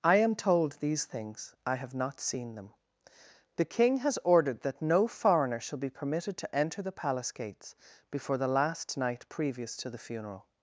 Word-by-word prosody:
I 170 +3 +8
am 220 +2 +5
told 175 -8 +3
these 150 0 -1
things. 110 -3 -9
I 130 - +2
have 130 0 -8
not 130 +1 -4
seen 120 -3 -3
them. 100 -1 -14 0.8
The 170 - +3
King 240 - +4
has 280 +1 +1
ordered 160 -9 +5
that 140 +2 -4
no 175 +8 +4
foreigner 155 - +3
shall 140 +4 -6
be 135 0 -3
permitted 160 +8 -4
to - - -7
enter 155 +7 0
the 190 -1 -5
palace 130 -8 -2
gates 105 -3 -10 0.3
before 140 -1 -2
the 135 0 0
last 140 +4 0
night 125 -2 -2
previous 125 -7 -4
to 130 - -6
the 120 -1 -11
funeral. 105 -5 -10
140 Hz, 185 wpm, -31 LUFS, 125-170 Hz, 0.8 s, I